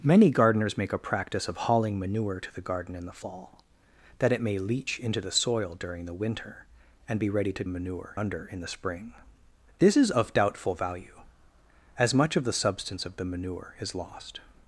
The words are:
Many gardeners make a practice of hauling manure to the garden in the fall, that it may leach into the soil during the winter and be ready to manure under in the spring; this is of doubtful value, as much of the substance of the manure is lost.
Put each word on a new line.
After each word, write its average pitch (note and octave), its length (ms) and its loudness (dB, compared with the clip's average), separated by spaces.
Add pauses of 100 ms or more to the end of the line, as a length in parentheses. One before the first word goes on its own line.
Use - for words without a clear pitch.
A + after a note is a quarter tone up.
Many F3 280 8
gardeners A2 480 4
make G2+ 140 -2
a G2+ 40 -2
practice - 500 -4
of F2 100 -8
hauling A2 420 2
manure G2 400 -4
to - 160 -12
the F#2+ 60 -10
garden F2+ 340 -6
in F2 100 -10
the F2+ 60 -12
fall, G#2+ 500 -14 (560)
that B2 140 4
it A#2+ 100 0
may G#2 160 0
leach A2 420 -4
into G#2+ 220 -2
the F#2 100 -8
soil G#2+ 480 0
during F2 260 -8
the E2+ 80 -10
winter G#2+ 520 -6 (420)
and G#2+ 120 -2
be G#2 100 2
ready G2+ 240 0
to G#2 140 -6
manure F2+ 480 -6
under G2 340 -4
in F#2 120 -8
the D#2+ 60 -8
spring; F#2+ 440 -8 (680)
this G3 180 8
is B3+ 120 6
of A2+ 220 2
doubtful G2+ 420 2
value, F2+ 460 -6 (760)
as A#2+ 160 4
much D3+ 240 4
of C#3+ 60 2
the A#2 120 0
substance - 480 -2
of F#2 140 -10
the F#2 80 -4
manure F2+ 540 -6
is G2+ 140 -6
lost. - 460 -10 (280)